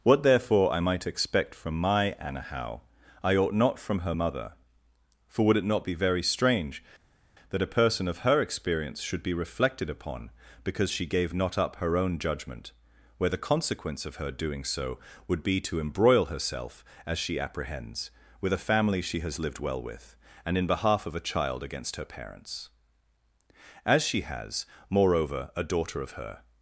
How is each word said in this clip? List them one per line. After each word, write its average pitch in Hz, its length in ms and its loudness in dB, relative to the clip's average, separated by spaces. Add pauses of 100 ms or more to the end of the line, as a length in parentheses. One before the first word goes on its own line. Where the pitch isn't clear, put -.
What 143 200 8
therefore 113 500 6
I 85 60 0
might 90 260 0
expect - 480 -2
from 80 260 -6
my 101 380 2
Anna 67 240 -8
Howe, 58 400 -8 (420)
I 95 120 4
ought 95 180 2
not 113 240 2
from 98 220 -4
her 85 160 -2
mother; 73 400 -2 (760)
for - 180 0
would 107 120 6
it 98 80 2
not 104 200 0
be 92 100 -4
very 90 280 2
strange, 95 640 0 (640)
that 92 120 0
a - 120 -2
person 113 340 4
of 85 100 -4
her 139 220 4
experience 80 640 -2
should - 220 -6
be 90 100 0
reflected 85 560 -2
upon 62 400 -10 (340)
because 95 280 0
she 92 140 -4
gave 87 280 0
not 90 240 0
up 85 180 0
her 85 220 0
own 90 220 0
judgment, 69 520 -6 (460)
where 90 120 2
the 87 80 -2
consequence 92 680 -2
of 73 100 -10
her 71 140 -4
doing 71 340 -4
so 65 360 -6 (260)
would 85 160 0
be 95 200 2
to 82 180 -4
embroil 98 460 4
herself, 67 580 -8 (200)
as 82 140 -4
she 76 220 -4
apprehends, 69 720 -8 (280)
with 95 120 0
a 92 60 2
family 107 440 2
she 87 180 -4
has 82 200 -6
lived 76 180 -4
well 65 240 -4
with, 58 340 -14 (300)
and 90 100 0
in 92 120 2
behalf 104 400 2
of 80 80 -8
a 82 100 -6
child 67 380 -2
against 67 320 -8
her - 100 -6
parents? - 640 -14 (1160)
as 147 160 4
she - 180 -2
has 57 460 -8 (240)
moreover 80 680 4
a 87 80 -2
daughter 80 380 -2
of 65 100 -8
her 55 300 -12 (200)